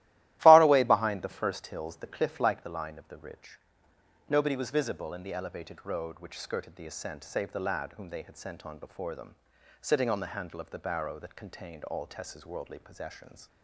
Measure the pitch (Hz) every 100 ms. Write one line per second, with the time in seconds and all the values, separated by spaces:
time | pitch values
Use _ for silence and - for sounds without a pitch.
0 | _ _ _ _ 160 160 160 139 120 104
1 | 110 101 95 - 107 92 - 90 80 -
2 | - - 151 - 120 98 87 82 78 78
3 | - 78 73 - - - _ _ _ _
4 | _ _ _ 147 147 131 120 147 120 82
5 | 80 90 92 90 92 87 80 85 98 90
6 | 82 80 87 - - 101 85 82 80 -
7 | 101 76 - 110 101 101 95 87 71 -
8 | 92 82 - 80 98 85 82 76 - -
9 | 87 73 53 - _ _ - - - 143
10 | 120 101 92 101 87 85 82 90 92 85
11 | 76 76 82 - 98 - 87 80 - 80
12 | 73 - 95 76 82 85 69 71 - -
13 | 80 - - - - _